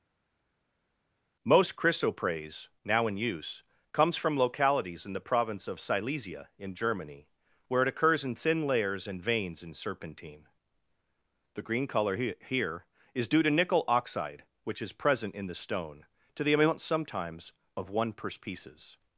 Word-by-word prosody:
Most - - +6
chrysoprase 80 -1 0 0.2
now 115 +2 +3
in 100 -3 -3
use 105 -8 -4 0.3
comes 155 +3 +4
from 155 -3 0
localities 125 - +2
in 95 - -8
the - - -5
province 115 -5 0
of - - -7
Silesia 125 - -3
in 95 -2 -9
Germany, 90 -10 -4 0.4
where 125 0 +3
it 130 - +4
occurs 160 +1 +4
in 125 -3 -4
thin 160 +2 +1
layers 100 -7 0
and 95 -3 -8
veins 95 -8 -1
in 80 -2 -13
serpentine. 75 0 -10 1.1
The - - -7
green 120 +5 -1
color 105 -6 0
he 125 -1 -2
here 130 -1 -2 0.3
is 120 -2 -1
due 155 +2 +6
to 155 - +4
nickel 175 +4 +4
oxide 120 +1 0 0.3
which - - -5
is - - -7
present 120 -9 +1
in 100 -1 -7
the 85 - -8
stone 75 -6 -6 0.3
to 150 - -3
the 150 - +5
amount 155 +2 +5
sometimes 85 - -4 0.2
of 95 - -7
one 110 +2 -1
per - - -8
pieces. - - -11
115 Hz, 155 wpm, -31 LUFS, 90-140 Hz, 1.1 s, Most